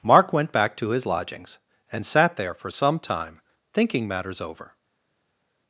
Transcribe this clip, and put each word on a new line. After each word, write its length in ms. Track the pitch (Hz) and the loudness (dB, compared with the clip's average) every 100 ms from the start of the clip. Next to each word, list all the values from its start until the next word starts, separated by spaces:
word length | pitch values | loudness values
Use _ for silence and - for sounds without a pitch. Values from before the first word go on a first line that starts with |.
Mark 300 | 110 147 190 | 8 6 6
went 180 | 156 156 | -2 0
back 240 | 107 104 - | 0 0 -2
to 120 | 107 | -2
his 160 | 127 | -2
lodgings, 540 | 110 87 87 - 85 - _ _ _ | -2 -4 -4 -14 -18 -20 _ _ _
and 140 | 110 104 | -10 0
sat 320 | 151 170 - | 2 2 0
there 180 | 92 | -8
for 160 | 82 95 | -8 -8
some 320 | - 143 160 | 0 0 0
time, 400 | - 87 80 85 _ _ _ | -4 -6 -6 -14 _ _ _
thinking 340 | - 226 135 107 | -2 0 0 -4
matters 360 | 92 95 92 | -6 -6 -10
over. 340 | 85 82 - _ _ _ _ _ _ _ _ _ | -10 -12 -20 _ _ _ _ _ _ _ _ _